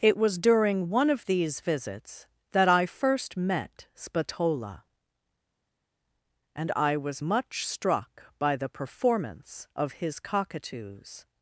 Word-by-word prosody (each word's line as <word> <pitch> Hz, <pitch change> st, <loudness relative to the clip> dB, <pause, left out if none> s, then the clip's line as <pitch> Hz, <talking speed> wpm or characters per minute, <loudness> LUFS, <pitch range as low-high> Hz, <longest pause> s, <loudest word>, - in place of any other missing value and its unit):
"It 215 Hz, -2 st, +7 dB
was 215 Hz, -4 st, +2 dB
during 205 Hz, -4 st, +4 dB
one 250 Hz, +9 st, +4 dB
of 285 Hz, -6 st, 0 dB
these 175 Hz, -7 st, 0 dB
visits 120 Hz, -, -5 dB, 0.3 s
that 190 Hz, -1 st, +6 dB
I 180 Hz, 0 st, +7 dB
first 265 Hz, +8 st, -1 dB
met 185 Hz, -1 st, -3 dB
Spatola; 155 Hz, -, -3 dB, 1.7 s
and 155 Hz, +2 st, -4 dB
I 150 Hz, 0 st, +3 dB
was 145 Hz, -1 st, -5 dB
much 215 Hz, -, -1 dB
struck -, -, -3 dB
by 145 Hz, -1 st, +2 dB
the 135 Hz, 0 st, -5 dB
performance 180 Hz, -, -3 dB
of 145 Hz, -2 st, -2 dB
his 160 Hz, -1 st, -5 dB
cockatoos. 145 Hz, -, -6 dB
170 Hz, 120 wpm, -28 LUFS, 145-205 Hz, 1.7 s, It